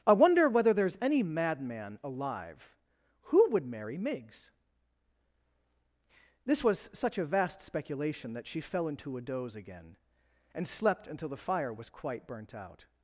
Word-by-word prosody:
I 210 - +10
wonder 325 +5 +8
whether 230 -2 +6
there's 195 -4 +1
any 265 +1 +3
madman 135 - -3
alive, 140 0 -8 0.5
who 430 +6 +7
would - - +2
marry 115 +1 -8
Miggs!' 130 - -7 1.9
This 275 -1 +1
was 215 -5 +2
such 240 -5 -2
a 180 - 0
vast 190 +3 0
speculation 150 -7 -5
that 120 -1 -10
she 160 - -5
fell 170 +2 -3
into 140 -3 -7
a - - -9
doze 125 -3 -6
again, 90 -5 -16 0.6
and 170 +2 -5
slept 215 -4 +1
until 155 +1 -8
the 140 -2 -9
fire 180 -11 -2
was 115 +1 -14
quite 120 - -8
burnt 115 -1 -13
out. 95 -5 -14
155 Hz, 150 wpm, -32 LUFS, 120-195 Hz, 1.9 s, I